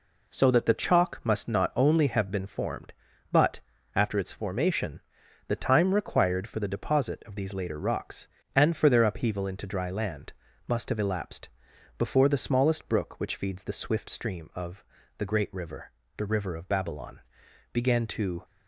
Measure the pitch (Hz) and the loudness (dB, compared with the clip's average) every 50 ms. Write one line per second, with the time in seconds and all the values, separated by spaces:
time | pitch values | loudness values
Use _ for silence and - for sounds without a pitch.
0 | _ _ _ _ _ _ - - 139 131 123 120 - - 110 - - - 180 175 | _ _ _ _ _ _ 0 2 4 6 6 4 4 4 0 2 2 4 4 4
1 | 175 - - - - 113 107 101 - - 110 98 92 - - 120 131 147 160 165 | 4 2 -4 -6 0 0 0 0 0 0 2 2 2 2 2 2 4 4 4 4
2 | 151 123 - 117 98 98 95 98 92 - - - 113 82 71 - - - - _ | 2 2 2 0 0 0 -2 -4 -4 -4 -6 -4 -4 -4 -4 -8 -10 -16 -20 _
3 | _ _ _ _ _ _ - 165 135 - - - _ _ _ _ _ _ _ 95 | _ _ _ _ _ _ 4 4 4 4 0 -6 _ _ _ _ _ _ _ 0
4 | 104 - - 104 92 - - - 110 95 92 110 147 185 170 - - 80 71 92 | 0 2 0 -2 -2 -4 -6 -6 -6 -4 -2 0 0 0 0 -2 -4 -6 -8 -12
5 | _ _ _ _ _ _ _ _ _ - 104 - - - 131 147 175 190 190 208 | _ _ _ _ _ _ _ _ _ -4 -4 -2 2 2 4 4 4 4 0 0
6 | - - - 135 101 92 90 92 101 - - 113 104 95 95 98 - - 151 151 | -2 0 2 2 2 2 2 -2 -4 -4 -4 -4 -4 -2 -4 -6 -2 0 0 0
7 | 127 - 82 - - - 98 104 95 95 101 95 92 85 78 76 87 110 117 - | 0 -2 -6 -8 -10 -12 -8 -6 -6 -4 -4 -4 -4 -4 -6 -4 -2 -2 -2 -2
8 | - _ - - - _ _ _ _ _ _ 139 147 165 165 - - 147 127 120 | -6 _ -14 -14 -14 _ _ _ _ _ _ 2 2 2 2 4 4 6 6 6
9 | 117 107 - - - 117 101 101 98 98 92 - - 92 101 92 90 90 90 104 | 4 4 2 0 -2 -2 -2 -2 -4 -4 -4 -6 -8 -4 -4 -4 -4 -2 -4 -4
10 | 113 95 78 71 - - - _ _ _ _ _ _ - 120 117 - - 117 107 | -4 -4 -6 -8 -14 -18 -20 _ _ _ _ _ _ -4 -2 -2 -2 -2 -2 0
11 | 104 98 92 85 - _ - - - - _ _ _ _ _ - - - _ _ | 0 0 0 -2 -4 _ -10 -12 -12 -12 _ _ _ _ _ -20 -20 -20 _ _
12 | - - - 131 135 143 143 131 - - 135 127 135 156 160 - - _ 113 101 | -4 2 4 4 6 6 4 0 0 0 2 2 4 2 2 0 -2 _ 0 0
13 | 85 _ - _ 104 - - - - 98 95 95 - - - - - - 110 107 | 0 _ -6 _ -6 -6 -4 -4 -4 -4 -4 -4 -6 -6 -6 -6 -2 -2 -2 -2
14 | - - - - - 113 92 85 80 - _ 92 90 87 92 - _ _ _ _ | -2 -6 -10 -6 -6 -6 -6 -6 -10 -10 _ -8 -8 -8 -10 -14 _ _ _ _
15 | _ _ _ - 104 95 107 107 104 - - 92 87 80 71 65 - - _ _ | _ _ _ -6 -4 0 0 0 0 -2 -4 -8 -6 -6 -8 -12 -12 -16 _ _
16 | _ _ _ - 110 98 110 107 98 95 82 80 85 _ 101 95 90 87 76 73 | _ _ _ -6 -2 0 0 0 0 -2 -6 -6 -2 _ 0 0 0 -2 -6 -8
17 | 60 52 - - - _ _ _ - - - - _ _ _ 120 120 127 123 120 | -10 -12 -14 -18 -20 _ _ _ -20 -20 -20 -20 _ _ _ -2 0 2 0 0
18 | 117 110 - - 104 95 87 87 - _ _ _ _ | 0 -4 -4 -2 -2 -2 -2 -6 -8 _ _ _ _